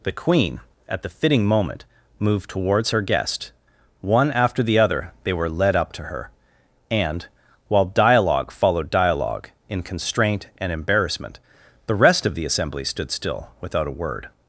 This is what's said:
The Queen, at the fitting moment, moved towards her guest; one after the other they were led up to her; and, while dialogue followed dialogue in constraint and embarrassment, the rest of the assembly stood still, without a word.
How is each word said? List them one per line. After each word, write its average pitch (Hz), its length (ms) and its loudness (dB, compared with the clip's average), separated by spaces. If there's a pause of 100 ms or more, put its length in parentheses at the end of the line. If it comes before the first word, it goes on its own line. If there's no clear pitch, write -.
The 98 80 -4
Queen, 101 500 0 (280)
at - 140 -6
the 95 60 -8
fitting 143 360 2
moment, 104 400 0 (320)
moved 104 320 0
towards 98 400 0
her 113 140 0
guest; - 500 -2 (480)
one 120 320 2
after 123 320 0
the 110 140 4
other 90 340 2 (120)
they 92 100 -2
were 82 160 -2
led 90 260 2
up 82 180 0
to 80 100 -14
her; 65 280 -10 (580)
and, 87 360 -2 (420)
while 101 160 4
dialogue 98 680 4
followed 85 400 0
dialogue 71 600 0 (180)
in 95 140 -6
constraint 104 680 -2 (100)
and 92 140 -4
embarrassment, 82 680 -2 (480)
the 110 80 -2
rest 143 320 4
of 87 80 0
the 80 120 -4
assembly 71 400 -4
stood - 260 -6
still, - 380 -8 (100)
without 82 280 -4
a 71 40 -6
word. 67 380 -8 (180)